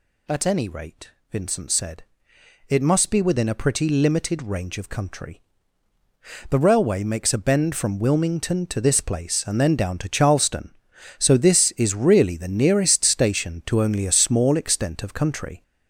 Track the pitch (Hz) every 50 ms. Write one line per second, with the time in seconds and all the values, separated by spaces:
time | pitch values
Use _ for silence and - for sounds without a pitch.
0 | _ _ _ _ _ - 151 147 - 175 202 180 117 95 78 76 78 82 _ _
1 | - - _ _ _ _ - 107 92 90 - - 80 - - - - 82 80 -
2 | - _ _ _ _ _ _ _ _ - _ _ _ _ 139 139 131 151 185 185
3 | - - - 208 190 180 160 120 113 110 110 - - 143 - - 156 160 147 139
4 | 143 151 156 165 - - 170 156 135 101 101 90 90 90 - 107 98 - - -
5 | 101 90 - - - 76 87 _ _ _ _ _ _ _ _ _ _ _ _ _
6 | _ _ _ _ _ - - - - - 143 131 143 190 226 233 185 117 95 95
7 | 104 107 110 113 - - - 110 - 135 135 147 151 165 156 - - 104 98 98
8 | 110 127 147 156 165 165 170 160 - - 208 180 180 - - 110 107 139 139 -
9 | - - 87 82 82 90 - - - - 101 113 135 156 160 123 104 90 92 90
10 | - 104 - - 147 143 151 139 - - - 80 - - _ _ _ _ _ -
11 | - - - _ - - 135 123 127 185 180 - - - - - 117 104 98 101
12 | 117 165 208 196 120 90 87 80 90 90 95 104 131 165 196 202 190 - - -
13 | - - - - 131 104 101 - - 90 82 82 - - 120 110 107 107 107 101
14 | 98 92 - - - - 120 117 120 135 147 165 - - - - 110 85 80 -
15 | - 98 - - 147 156 143 - - - - - _ _ _ _ _